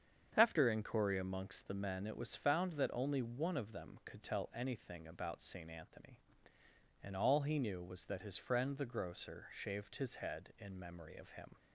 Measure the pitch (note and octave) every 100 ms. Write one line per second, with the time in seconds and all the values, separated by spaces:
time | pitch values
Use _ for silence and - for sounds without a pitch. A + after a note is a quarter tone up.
0 | _ - - - A3+ - B2+ A2 - A2
1 | G2+ F#2+ F#2+ F#2+ F#2+ - - G2 G2 F#2+
2 | G#2 - B2+ - C#3+ D#3 F#3 D3+ C3+ B2
3 | C#3 C#3 A#2 A#2+ E3+ E3 G#2+ G#2+ D#2+ G2
4 | - A2 - G#2+ - A#2 B2+ B2 - F2
5 | D#2+ E2+ F2 - - F2+ E2 E2 - -
6 | - - _ - - - - - _ _
7 | G2+ F#2+ A2+ D3 C#3+ D3+ A2+ F#2 F2+ F#2
8 | - F#2+ G#2+ - - B2 C3 C#3 B2+ A#2+
9 | F2+ F2 - F2 - - - G2+ - -
10 | C3+ - E2+ D#2 F#2+ - G#2 F#2+ F2 F2
11 | E2 F2 - - F2 - _